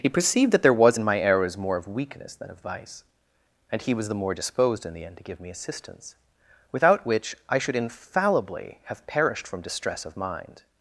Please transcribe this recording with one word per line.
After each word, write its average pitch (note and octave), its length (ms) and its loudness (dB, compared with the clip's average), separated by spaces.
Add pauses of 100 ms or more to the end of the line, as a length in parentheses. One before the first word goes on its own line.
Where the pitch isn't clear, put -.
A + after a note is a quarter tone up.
He C3+ 80 2
perceived A#3 420 2
that G3 120 4
there C3+ 100 8
was A2+ 240 8
in A2+ 80 -2
my G#2 160 2
errors F#2+ 380 2
more F#2+ 200 -2
of F2 120 -8
weakness C3+ 480 -10
than - 140 -14
of F#2 100 -18
vice; - 420 -12 (720)
and A2 100 -4
he B2+ 120 0
was A2 120 -2
the G#2 80 -4
more G2 180 -2
disposed A2+ 540 0
in E2 80 -8
the E2 100 -12
end E2+ 120 -14
to - 80 -20
give F2+ 160 -12
me F2+ 100 -12
assistance; - 640 -14 (560)
without E3+ 340 4
which A2 300 -2 (140)
I C3 100 0
should C3 160 -2
infallibly A#2+ 1080 -2
have - 240 -10
perished D3+ 400 -2
from F2+ 120 -8
distress - 460 -6
of E2 100 -12
mind. F#2 480 -8 (180)